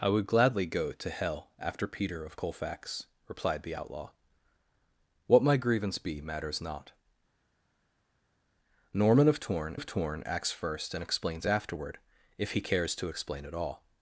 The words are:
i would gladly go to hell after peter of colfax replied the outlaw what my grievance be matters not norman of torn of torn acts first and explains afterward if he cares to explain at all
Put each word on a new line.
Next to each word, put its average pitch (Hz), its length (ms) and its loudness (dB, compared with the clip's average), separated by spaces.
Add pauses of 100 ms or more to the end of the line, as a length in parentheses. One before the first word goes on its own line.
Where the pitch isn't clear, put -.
i 101 60 2
would 101 160 2
gladly 113 400 4
go 80 280 -2
to - 180 -8
hell 82 480 -4
after 85 280 -4
peter 85 380 -4
of - 140 -14
colfax - 720 -6 (200)
replied 78 360 -4
the 80 120 -6
outlaw - 360 -10 (1160)
what 123 160 10
my 143 140 6
grievance 113 400 0
be 76 240 -6
matters 76 400 -6
not 78 320 -8 (2000)
norman 113 360 8
of 147 120 4
torn 80 380 -4
of - 120 -8
torn 78 400 -4
acts - 240 -4
first - 420 -6
and 87 120 -6
explains 82 420 -4
afterward 85 540 -2 (360)
if - 160 -4
he 95 80 2
cares 87 360 0
to 90 120 -4
explain 71 380 -8
at 76 80 -10
all 82 300 -6 (180)